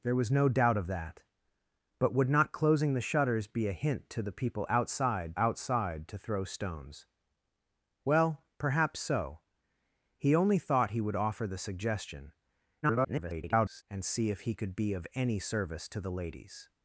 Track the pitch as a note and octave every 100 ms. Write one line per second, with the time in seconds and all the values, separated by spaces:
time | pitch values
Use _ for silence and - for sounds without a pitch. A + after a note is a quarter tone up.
0 | A#2+ B2+ A2 C#3 C#3+ C3 A#2+ G#2+ F2 F2+
1 | E2 - _ _ _ _ _ _ _ _
2 | A#2+ A#2 C3 D3 - - D#3 D#3 D3 C3
3 | - D#3 C3 A2+ G2+ A#2 G#2+ F2 D3+ B2
4 | - - G2+ - B2 G#2+ - A#2+ A2+ -
5 | C3 G2+ E2+ E2 A2+ - - B2 G2 D#2+
6 | D#2+ G2+ - G2+ F#2+ - G2 D#2+ C#2 -
7 | _ _ _ _ _ _ _ _ _ _
8 | C3 D#3 E3 D3+ _ _ C#3+ D3 D#3 -
9 | - B2+ C#2+ D2 _ _ _ _ _ _
10 | _ _ C#3 D#3 G3 G3 - C3+ G#2+ A2+
11 | G#2 G2 G#2+ - G#2+ F#2 - F2+ A2 G#2+
12 | - D2 C#2+ _ _ _ _ _ D3+ A#2
13 | - G#2+ E2+ E2+ - A2+ G#2+ - _ G2
14 | - - A2 G2 - G#2 G2+ F#2 G#2+ F#2+
15 | D#2+ C3 B2+ G#2 - A2 F2 D#2+ - G#2+
16 | F#2+ F#2 E2+ C#2+ - - - _